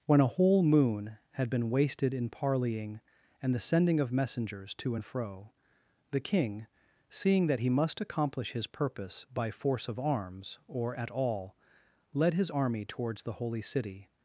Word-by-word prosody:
When 145 Hz, -1 st, +7 dB
a 140 Hz, -, +8 dB
whole 185 Hz, +8 st, +6 dB
moon 115 Hz, -9 st, +4 dB
had 135 Hz, -4 st, -2 dB
been 120 Hz, -2 st, 0 dB
wasted 135 Hz, +1 st, +2 dB
in 120 Hz, -3 st, -2 dB
parleying 115 Hz, -6 st, -2 dB, 0.4 s
and 130 Hz, -1 st, +1 dB
the -, -, -1 dB
sending 165 Hz, +1 st, +4 dB
of 135 Hz, -4 st, 0 dB
messengers 115 Hz, -6 st, -2 dB
to 125 Hz, -3 st, -3 dB
and 110 Hz, -2 st, -4 dB
fro, 105 Hz, -5 st, -7 dB, 0.6 s
the 140 Hz, -2 st, 0 dB
King, 115 Hz, -, -1 dB, 0.4 s
seeing 195 Hz, -2 st, +3 dB
that 140 Hz, -5 st, +2 dB
he 125 Hz, +2 st, +1 dB
must 150 Hz, +10 st, +2 dB
accomplish 150 Hz, -, -2 dB
his 115 Hz, -2 st, -3 dB
purpose 125 Hz, -10 st, -5 dB
by 115 Hz, -3 st, -2 dB
force 130 Hz, -3 st, -2 dB
of 120 Hz, -, -5 dB
arms 100 Hz, -9 st, -3 dB
or 120 Hz, -1 st, -3 dB
at 120 Hz, -1 st, -6 dB
all, 110 Hz, -8 st, -2 dB, 0.6 s
led 160 Hz, +5 st, +4 dB
his 185 Hz, 0 st, +1 dB
army 130 Hz, -8 st, -1 dB
towards 115 Hz, 0 st, -5 dB
the 115 Hz, -, -6 dB
Holy 115 Hz, -1 st, -4 dB
City. 100 Hz, -6 st, -5 dB
125 Hz, 170 wpm, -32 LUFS, 110-145 Hz, 0.6 s, a